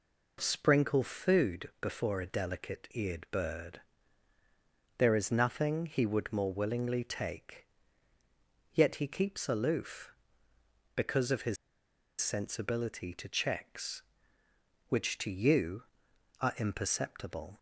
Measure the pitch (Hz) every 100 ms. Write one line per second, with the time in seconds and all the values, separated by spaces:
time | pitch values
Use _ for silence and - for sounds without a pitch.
0 | _ _ _ - - - - 143 143 139
1 | 120 - - 185 113 87 - _ 104 -
2 | 113 98 92 104 90 90 - 92 - 120
3 | 101 82 - 98 82 80 85 - _ _
4 | _ _ _ _ _ _ _ _ _ -
5 | 120 110 - 117 120 - 151 156 165 -
6 | 110 107 101 107 98 92 104 120 120 123
7 | 120 - 95 85 - - _ _ _ _
8 | _ _ _ _ _ _ _ - 143 -
9 | 143 - 202 - - 110 127 160 - -
10 | - _ _ _ _ _ _ _ _ -
11 | - 135 123 131 120 101 _ _ _ _
12 | _ - - 107 98 - 101 117 117 -
13 | 90 87 - - 147 92 - - - -
14 | _ _ _ _ _ _ _ _ _ 120
15 | - - 113 92 120 151 85 101 - _
16 | _ _ _ _ 127 - 107 - 98 -
17 | 135 - 90 82 78 101